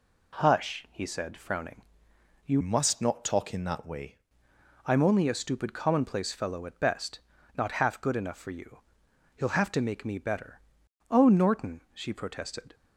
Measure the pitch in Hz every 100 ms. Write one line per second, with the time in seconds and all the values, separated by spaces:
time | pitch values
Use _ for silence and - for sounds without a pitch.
0 | _ _ _ - 156 131 - - - -
1 | 92 - 82 - - 92 82 - - _
2 | _ _ _ _ - 139 92 117 147 -
3 | 120 - - 101 - 92 90 82 80 73
4 | 71 _ _ _ _ _ _ _ - 131
5 | 165 208 147 117 - 127 120 - 160 160
6 | 127 104 92 - 98 90 87 _ 135 -
7 | - - _ _ _ - 107 - 127 -
8 | 135 120 95 - - 87 - - _ _
9 | _ _ _ _ 131 - 202 147 117 101
10 | 110 98 110 104 - - _ _ _ _
11 | _ 233 269 185 185 220 95 82 _ -
12 | - - 98 - 85 - - - _